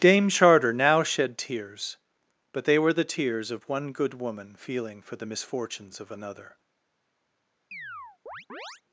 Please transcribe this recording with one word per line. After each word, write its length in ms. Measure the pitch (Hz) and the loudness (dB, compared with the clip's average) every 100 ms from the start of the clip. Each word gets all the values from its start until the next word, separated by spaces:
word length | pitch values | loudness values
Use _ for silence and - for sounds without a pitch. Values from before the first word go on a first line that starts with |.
Dame 280 | 180 196 202 | 8 6 2
Charter 440 | - 180 160 123 | 6 8 8 4
now 300 | 120 143 160 | 2 4 4
shed 340 | 156 - 131 120 | 2 -2 -2 -4
tears, 600 | - 120 101 104 - - _ _ _ _ _ | -8 -8 -10 -14 -14 -16 _ _ _ _ _
but 120 | 131 | -4
they 140 | 123 151 | 2 4
were 120 | 156 | 4
the 120 | 165 | 2
tears 480 | 160 - 135 113 110 | -2 -2 -2 -2 -6
of 180 | 113 - | -10 -6
one 220 | 139 143 | -6 -6
good 240 | 131 139 | -4 -4
woman 400 | 123 123 107 101 101 | -2 -8 -8 -14 -16
feeling 420 | - 123 110 104 | -8 -6 -6 -12
for 160 | - | -14
the 120 | - 110 | -12 -8
misfortunes 720 | 110 - 131 113 - 101 101 | -10 -8 -8 -8 -10 -16 -18
of 100 | 104 | -16
another. 460 | 104 104 101 104 _ _ _ _ _ _ _ _ _ _ _ _ 932 932 1077 988 762 494 740 - 311 494 - _ | -12 -12 -14 -20 _ _ _ _ _ _ _ _ _ _ _ _ -18 -16 -16 -18 _ -20 -20 -18 -18 -16 -20 _